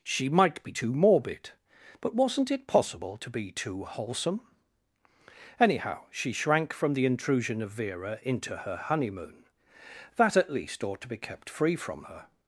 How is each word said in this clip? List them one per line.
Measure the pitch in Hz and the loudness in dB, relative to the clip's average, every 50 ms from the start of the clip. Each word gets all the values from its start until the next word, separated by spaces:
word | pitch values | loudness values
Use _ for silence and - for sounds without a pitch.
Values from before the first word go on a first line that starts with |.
| _ | _
She | - - - 131 139 | -4 -2 -2 0 4
might | 156 180 190 170 - - _ | 6 6 6 4 2 -4 _
be | - | -10
too | - - 120 113 127 | -6 -4 -2 0 2
morbid, | 143 180 220 196 147 117 101 85 - - - - _ _ _ _ - - - - _ | 6 8 8 8 6 4 -2 -8 -10 -12 -20 -20 _ _ _ _ -20 -20 -20 -18 _
but | - - - | -4 -2 2
wasn't | 226 262 254 - 285 269 254 | 2 2 2 2 0 0 0
it | 277 262 - | 0 -4 -2
possible | - - 143 - - - - 101 92 98 | 4 4 4 4 2 -6 -8 -8 -8 -8
to | - - 127 | -10 -12 -8
be | 117 120 104 92 | -6 -6 -6 -6
too | - - - 107 95 95 90 | -8 -8 -8 -6 -6 -8 -8
wholesome? | - - - 110 113 113 - - 170 190 226 - _ _ _ _ _ _ _ _ _ _ _ _ _ _ _ _ - - - - - - - | -8 -8 -8 -6 -6 -6 -2 -2 -2 -2 -2 -6 _ _ _ _ _ _ _ _ _ _ _ _ _ _ _ _ -20 -20 -20 -20 -20 2 4
Anyhow | 240 214 156 110 - 107 80 - - _ | 4 4 4 2 -2 -4 -6 -8 -12 _
she | - - - 139 | -10 -6 -4 -4
shrank | 107 - - 151 151 160 160 - - | -4 -2 2 4 4 4 4 -2 -2
from | - 160 147 143 | 0 0 2 2
the | 135 127 | 4 4
intrusion | 131 127 120 - - 139 127 113 - 113 110 | 2 2 0 2 2 2 2 2 0 -2 -4
of | 110 104 | -4 -6
Vera | 104 117 110 98 92 87 92 101 110 - - | -6 -6 -6 -4 -6 -6 -6 -8 -8 -4 -2
into | 131 127 104 - 117 101 | -2 -2 -2 -2 -8 -10
her | 87 - 101 92 | -8 -6 -8 -8
honeymoon. | - - - 156 160 135 104 98 92 80 76 - - _ _ _ _ _ _ _ - - - - - - - _ | -8 -2 -2 0 0 0 -2 -4 -8 -10 -12 -14 -20 _ _ _ _ _ _ _ -20 -20 -20 -20 -20 -20 -10 _
That, | - 233 208 - | 4 4 6 6
at | 190 180 - | 4 2 4
least, | 143 117 78 - - - - | -2 -4 -4 -6 -6 -6 -4
ought | 98 98 - | -6 -6 -8
to | - 123 | -8 -10
be | 117 | -10
kept | - - - 98 - - - | -10 -8 -12 -12 -12 -14 -16
free | - - 151 165 175 | -2 0 2 2 2
from | - - - 78 73 71 | 0 -4 -8 -8 -10 -12
her. | - 80 78 - _ _ _ _ | -14 -16 -16 -18 _ _ _ _